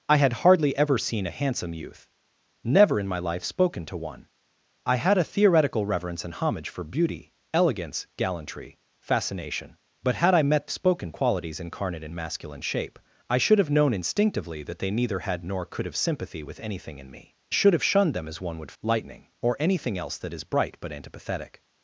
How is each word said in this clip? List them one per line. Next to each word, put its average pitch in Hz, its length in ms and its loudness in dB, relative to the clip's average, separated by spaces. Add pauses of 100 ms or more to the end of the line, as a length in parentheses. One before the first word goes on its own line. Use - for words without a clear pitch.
I 151 80 8
had 139 160 4
hardly 160 420 6
ever 147 220 4
seen 107 280 -2
a 85 120 -4
handsome 123 360 -2
youth; 76 360 -10 (540)
never 151 360 6
in 101 80 -2
my 90 120 -2
life 87 240 -2
spoken 175 440 0
to 90 100 -8
one. 78 300 -10 (580)
I 127 100 2
had 170 220 2
a 180 60 2
theoretical 160 600 4
reverence 90 400 -2
and 85 80 -8
homage 113 360 -4
for - 140 -8
beauty, 92 480 -2 (220)
elegance, 113 540 0 (100)
gallantry, 78 600 -4 (220)
fascination; 87 760 -4 (260)
but 123 120 2
had 185 180 4
I 170 80 4
met 143 280 0
spoken 180 420 -2
qualities 87 500 -2
incarnate 87 440 -6
in 80 120 -10
masculine 80 460 -8
shape, - 380 -6 (300)
I 123 80 2
should 202 220 4
have 156 120 0
known 147 220 4
instinctively 92 680 -2
that - 160 -8
they 95 120 -2
neither 107 280 0
had 92 240 -4
nor 95 220 -2
could - 200 -6
have 87 120 -6
sympathy 92 460 -4
with 71 160 -12
anything 95 400 -8
in 67 120 -16
me, - 240 -20 (180)
should 202 200 6
have 160 120 0
shunned 196 300 2
them 80 140 -4
as 87 120 -10
one 85 180 -4
would 78 220 -10
lightning, 85 480 -4 (140)
or 120 160 0
anything 147 400 -2
else 76 200 -8
that 82 140 -6
is 80 120 -10
bright 135 360 -2
but 82 100 -8
antipathetic. 76 720 -10 (200)